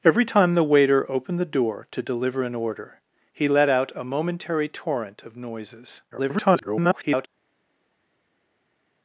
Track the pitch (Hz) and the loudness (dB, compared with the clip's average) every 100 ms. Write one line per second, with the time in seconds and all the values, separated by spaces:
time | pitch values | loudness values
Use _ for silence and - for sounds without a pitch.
0 | 175 175 226 214 180 175 156 147 139 139 | 4 4 2 4 4 2 4 4 6 4
1 | 131 131 131 175 170 143 117 104 - - | 2 -4 -4 -4 -2 0 -2 -4 -8 -8
2 | 117 120 127 131 123 120 113 110 110 - | -6 -4 -2 -2 -4 -4 -6 -6 -12 -18
3 | _ _ _ - 143 143 143 131 131 170 | _ _ _ -4 2 4 4 2 0 -6
4 | 127 139 170 175 - 160 151 - - 131 | -6 -4 -4 -6 -4 -4 -4 -6 -6 -4
5 | 104 104 117 117 123 113 104 113 123 - | -6 -12 -18 -14 -10 -10 -12 -16 -18 -20
6 | _ - 135 147 - 175 - 107 170 - | _ -4 -2 2 4 2 2 0 0 0
7 | - 135 - _ _ _ _ _ _ _ | 0 -2 -2 _ _ _ _ _ _ _
8 | _ _ _ _ _ _ _ _ _ _ | _ _ _ _ _ _ _ _ _ _